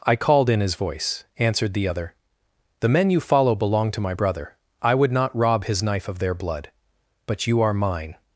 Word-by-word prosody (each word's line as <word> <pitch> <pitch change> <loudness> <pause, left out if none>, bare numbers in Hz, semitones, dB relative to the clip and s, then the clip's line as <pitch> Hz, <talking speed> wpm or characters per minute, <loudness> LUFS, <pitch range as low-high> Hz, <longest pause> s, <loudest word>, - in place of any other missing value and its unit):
'I 115 - +6
called 140 +1 +4
in 110 -3 +3
his 95 -3 -1
voice,' - - -4
answered 110 -3 +1
the 100 -1 -1
other. 85 -2 -5 0.6
'The 115 - +1
men 180 +9 +4
you 180 -2 +3
follow 135 -5 +3
belong 110 +1 0
to 105 - -5
my 95 -2 -3
brother; 90 -5 -3 0.2
I 120 +1 +3
would 135 +1 +3
not 130 0 0
rob 115 -3 +2
his 110 -4 -1
knife 105 -2 -3
of 95 -3 -8
their 90 -1 -2
blood. 85 -5 -7 0.6
But - - -4
you 115 -1 +3
are 110 -1 +2
mine. 90 -6 -3
110 Hz, 210 wpm, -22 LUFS, 95-120 Hz, 0.6 s, I